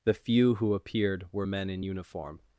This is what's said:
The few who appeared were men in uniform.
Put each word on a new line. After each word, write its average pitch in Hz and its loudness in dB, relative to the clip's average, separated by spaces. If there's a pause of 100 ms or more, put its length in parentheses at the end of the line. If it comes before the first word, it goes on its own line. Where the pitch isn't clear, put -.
The 107 2
few 120 4
who 104 0
appeared 98 -2
were 98 -4
men 98 -4
in 95 -4
uniform. 90 -8 (180)